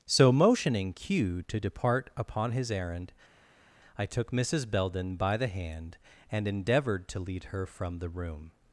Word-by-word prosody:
So, 135 -3 +9
motioning 135 - +5
Q 90 - -1
to 110 - -4
depart 120 +5 0
upon 115 0 -2
his 125 -2 -2
errand, 90 -3 -5 0.9
I 100 - -1
took 120 +4 -4
Missus 125 +3 +1
Belden 95 -2 -2
by 95 +3 +1
the 130 +3 0
hand 85 -4 -9 0.3
and 105 -1 -2
endeavored 100 -1 +1
to 100 - -6
lead 90 -3 -7
her 95 -1 -5
from 85 -2 -7
the 90 -1 -7
room. 80 -2 -9
100 Hz, 160 wpm, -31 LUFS, 90-120 Hz, 0.9 s, So